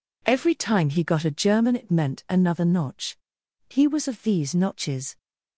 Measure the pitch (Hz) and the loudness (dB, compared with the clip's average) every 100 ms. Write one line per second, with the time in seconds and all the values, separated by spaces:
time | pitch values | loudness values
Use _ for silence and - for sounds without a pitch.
0 | _ _ - 262 339 330 190 208 151 160 | _ _ -2 0 0 -2 0 0 2 0
1 | 160 160 160 147 202 214 233 240 - 165 | 0 0 0 0 0 2 2 0 0 0
2 | 143 - - 185 180 170 170 180 135 - | 0 -4 -2 0 2 2 0 0 -2 -8
3 | - - _ _ _ _ _ - 285 302 | -14 -14 _ _ _ _ _ 0 2 2
4 | 277 226 220 190 139 175 190 - - 131 | -4 -4 -2 0 0 0 -2 -2 -6 -6
5 | 131 - _ _ _ | -8 -16 _ _ _